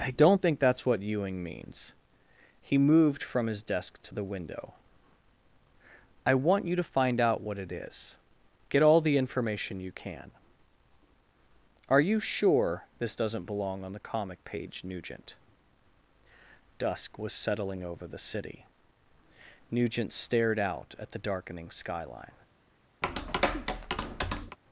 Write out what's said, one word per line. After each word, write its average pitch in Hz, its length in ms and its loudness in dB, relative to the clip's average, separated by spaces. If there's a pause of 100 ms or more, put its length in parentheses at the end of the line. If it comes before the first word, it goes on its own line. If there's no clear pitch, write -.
I 131 60 -4
don't 170 340 6
think 160 200 2
that's 127 240 4
what 110 180 2
Ewing 98 400 -2
means." - 480 -10 (720)
He - 140 2
moved 147 440 6
from 120 260 -2
his 104 160 -4
desk - 400 -4
to - 120 -10
the 104 80 -2
window. 95 520 -8 (1500)
"I 135 100 4
want 151 300 2
you 170 120 0
to 175 80 0
find 127 340 2
out 117 220 4
what 104 180 -4
it 92 140 -6
is. - 420 -10 (540)
Get 143 120 4
all 156 200 8
the 151 160 4
information 110 640 -2
you 92 100 -6
can." 73 400 -12 (1600)
"Are 139 100 6
you 208 220 2
sure 117 640 2 (140)
this 117 180 -2
doesn't 107 320 -2
belong 98 360 -4
on 95 100 -10
the 104 140 -14
comic 98 380 -6
page, 90 380 -10
Nugent?" - 500 -10 (1400)
Dusk - 400 -4
was 107 160 -4
settling 98 500 -2
over 87 240 -8
the 78 120 -10
city. - 480 -6 (1040)
Nugent 117 420 0
stared 113 460 2
out 90 400 -4
at - 120 -12
the - 80 -8
darkening 90 520 -6
skyline. 76 680 -8 (2250)